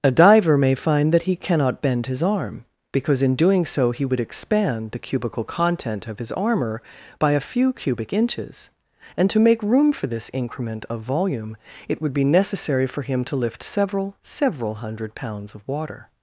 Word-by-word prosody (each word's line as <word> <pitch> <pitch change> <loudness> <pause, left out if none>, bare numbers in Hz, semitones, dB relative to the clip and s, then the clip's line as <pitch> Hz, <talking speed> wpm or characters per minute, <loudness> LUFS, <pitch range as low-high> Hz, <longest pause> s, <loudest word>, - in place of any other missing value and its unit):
A 140 - +6
diver 170 +2 +8
may 135 -1 +4
find 150 +3 +1
that 170 - +5
he 185 -1 0
cannot 160 -8 0
bend 125 -3 0
his 130 +4 -3
arm, 195 - -2 0.3
because 135 0 0
in 130 -1 +3
doing 180 +5 +4
so 125 -6 +1
he 120 +4 -4
would 130 -2 -1
expand 120 - -1
the 120 - -6
cubical 120 -3 -4
content 170 - -2
of 110 -2 -8
his 120 -1 -8
armor 185 - -1 0.4
by 150 -1 +3
a 145 - +2
few 255 - 0
cubic 120 - -4
inches, 230 +4 -2 0.5
and 185 +2 +3
to 215 +2 +3
make 230 0 +5
room 260 +8 +4
for - - -4
this 115 -2 -6
increment 120 -3 -6
of 115 -1 -6
volume 125 - -3 0.3
it - - -3
would 150 -4 -2
be 140 - +1
necessary 150 -4 +2
for 140 +3 -6
him 130 -2 -3
to 140 - -4
lift 120 -4 -3
several 200 -1 -1
several 125 - -2
hundred 110 0 -9
pounds 105 -4 -9
of 105 -1 -18
water. 150 +3 -7
140 Hz, 190 wpm, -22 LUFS, 120-185 Hz, 0.5 s, diver